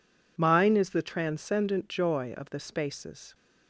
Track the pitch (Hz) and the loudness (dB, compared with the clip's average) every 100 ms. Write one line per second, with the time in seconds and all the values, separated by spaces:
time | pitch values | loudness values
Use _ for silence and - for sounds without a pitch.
0 | _ _ _ - 160 165 208 214 185 170 | _ _ _ 0 4 6 6 4 4 0
1 | - 180 160 151 - 208 208 190 - - | -2 -4 -4 -4 -4 -2 0 -2 -4 -2
2 | 175 147 123 - - 170 - - 147 - | 0 0 -4 -8 -10 -10 -8 -6 -6 -6
3 | - - - _ _ _ | -14 -16 -20 _ _ _